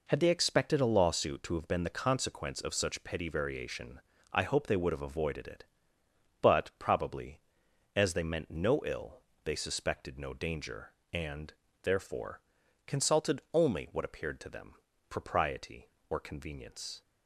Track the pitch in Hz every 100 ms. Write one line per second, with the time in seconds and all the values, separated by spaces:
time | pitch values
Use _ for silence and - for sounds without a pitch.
0 | - 143 170 170 - 143 - 151 120 107
1 | 87 - 80 69 - 85 - 87 87 -
2 | 127 131 - - 73 67 71 - 78 -
3 | - 87 82 76 71 65 62 - 60 65
4 | _ _ _ - 95 143 - 98 87 73
5 | 71 78 76 65 - - - _ _ _
6 | _ _ _ _ 117 80 - _ - 90
7 | 69 69 64 80 _ _ _ _ _ 101
8 | 101 87 82 82 - 80 98 127 - 64
9 | 55 - _ _ - 73 76 - - 76
10 | - 65 69 69 82 78 69 53 - _
11 | _ 87 78 73 76 _ _ _ - 95
12 | - 64 52 - _ _ _ _ - 139
13 | - 156 160 143 _ - 160 82 65 80
14 | 73 - 78 69 - 58 50 - _ _
15 | _ - - 90 78 65 - 58 - _
16 | _ 78 - 76 76 71 57 - - -
17 | _ _